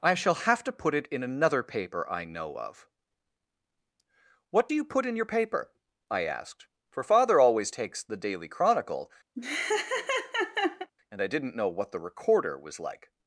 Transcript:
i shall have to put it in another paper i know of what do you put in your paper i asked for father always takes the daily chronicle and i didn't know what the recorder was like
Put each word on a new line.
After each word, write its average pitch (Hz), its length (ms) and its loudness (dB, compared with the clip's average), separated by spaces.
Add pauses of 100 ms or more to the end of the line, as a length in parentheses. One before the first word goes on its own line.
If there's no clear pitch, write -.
i 180 120 4
shall 180 180 2
have 226 300 2
to 175 80 -4
put 151 240 -2
it 147 120 -2
in 131 160 -4
another 135 380 2
paper 92 480 -6
i 87 160 -4
know 80 320 -10
of - 320 -12 (1600)
what 233 180 4
do 302 100 -2
you 302 100 2
put 262 200 0
in 240 120 -2
your 226 80 0
paper 220 480 -2 (360)
i 95 160 0
asked - 440 -8 (200)
for 135 140 -6
father 220 380 6
always 113 320 6
takes - 320 -8
the 110 140 -8
daily 92 300 -6
chronicle 160 640 0 (2000)
and 101 80 -12
i 98 80 0
didn't 135 300 -4
know 104 120 0
what 90 220 -4
the 92 80 -6
recorder 90 600 0
was 76 200 -14
like - 320 -10 (160)